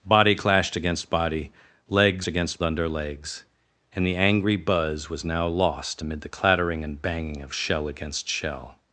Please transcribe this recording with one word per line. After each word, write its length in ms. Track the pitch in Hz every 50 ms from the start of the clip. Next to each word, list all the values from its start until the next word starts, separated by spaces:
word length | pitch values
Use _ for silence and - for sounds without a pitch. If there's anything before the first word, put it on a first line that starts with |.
| _
Body 280 | 98 107 107 104 104 101
clashed 420 | - - 104 95 95 90 - -
against 360 | 90 87 87 85 80 - _
body, 400 | - 82 82 82 80 80 73 69 _ - - _ _ _ _
legs 400 | _ 95 98 104 101 92 92 92
against 360 | 92 78 87 85 80 - -
under 260 | 87 82 80 82 82 80
legs, 560 | 78 78 76 73 73 71 76 - - - - _ _ _ _ _ _ _ _ _ _
and 100 | 95 92
the 120 | 92 90
angry 400 | 90 95 101 104 104 95 107 107
buzz 520 | 92 80 104 95 85 80 78 78 76 76 -
was 160 | 82 82 -
now 220 | 85 80 85 85
lost 560 | 85 85 87 92 85 73 - - - - -
amid 220 | 78 78 78 76
the 60 | -
clattering 560 | - - - - 98 92 87 87 85 82 80 78
and 180 | 76 73 71
banging 400 | 76 92 85 82 80 78 73 71
of 120 | 71 69 -
shell 340 | - - - 90 78 76
against 400 | 76 71 - 76 76 73 - -
shell. 500 | - - - - 78 71 65 64 65 - _ _ _